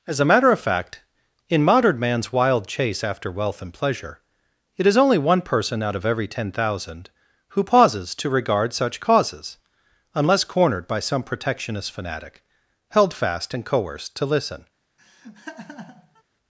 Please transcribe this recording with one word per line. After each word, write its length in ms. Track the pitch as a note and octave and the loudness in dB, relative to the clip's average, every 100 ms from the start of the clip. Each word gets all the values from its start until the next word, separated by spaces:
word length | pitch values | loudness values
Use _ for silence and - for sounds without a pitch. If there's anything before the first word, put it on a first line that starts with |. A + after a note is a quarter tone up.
| - | -6
As 120 | C#3 | 0
a 60 | |
matter 260 | C#3+ A3 C4 | 4 6 6
of 80 | A3 | 2
fact, 440 | - F2+ F#2 - _ _ _ _ _ | 0 -2 -4 -14 _ _ _ _ _
in 160 | E3 | 2
modern 360 | D3+ A#3+ A#3+ B2 | 4 4 4 2
man's 340 | A#2+ A#2+ - | 0 -2 -2
wild 340 | B2+ B2+ B2 G2+ | 0 2 0 -2
chase 360 | - B2+ F#2+ | -4 -4 -2
after 280 | G#2+ G2 G2+ | -6 -6 -8
wealth 300 | F2+ G#2 - | -4 -4 -4
and 100 | F2+ | -14
pleasure, 500 | - C#3+ B2+ D#2+ - _ _ _ _ _ | -6 -4 -4 -10 -16 _ _ _ _ _
it 120 | - F#3+ | 0 4
is 100 | G#3 | 6
only 220 | C#4 G3 | 4 4
one 220 | C#3 F3+ | 4 2
person 420 | F3+ A#2 - A2+ | 2 -2 0 -2
out 120 | G#2+ | -2
of 100 | G2 | -2
every 220 | A2 A2+ G2+ | -2 -2 -4
ten 240 | - G#2 | -6 -6
thousand 600 | G#2 A2 G2 - E2 F#2 _ _ _ _ | -2 -2 -4 -8 -14 -18 _ _ _ _
who 140 | - | -4
pauses 520 | G3 B3 G#3+ G#2+ F2+ | 4 6 6 2 -8
to 140 | - C#3+ | -8 -2
regard 440 | C3 A#2 G#2 A#2 | -2 0 0 0
such 260 | - A#2+ - | -2 -4 -4
causes, 580 | - A3+ - - - - _ _ _ _ _ | 2 2 2 -8 -16 -20 _ _ _ _ _
unless 280 | D#3 D3+ F#3+ | 0 2 2
cornered 440 | - F#3 E3+ F#2 - | 0 2 2 2 -4
by 120 | G#2+ | -6
some 220 | - C3+ | -2 -4
protectionist 680 | A#2+ A#2+ C#3 C3 - G#2 - | -4 -6 -4 -6 -6 -8 -8
fanatic, 520 | - F2+ D#2 D2+ _ _ _ _ _ _ | -10 -10 -10 -12 _ _ _ _ _ _
held 240 | G#3+ G3 | 2 2
fast 400 | - G2 F2 - | 0 -2 -2 -6
and 120 | B2 | -10
coerced 500 | A2 C3 F2+ D2 - | -2 -2 -2 -10 -14
to 100 | - | -8
listen. 400 | C#3 D3 - D#2+ _ _ _ _ _ _ A#3 - - D#4 - C#4+ - - _ _ _ _ | -2 -2 -4 -12 _ _ _ _ _ _ -20 -20 -18 -18 -18 -18 -20 -20 _ _ _ _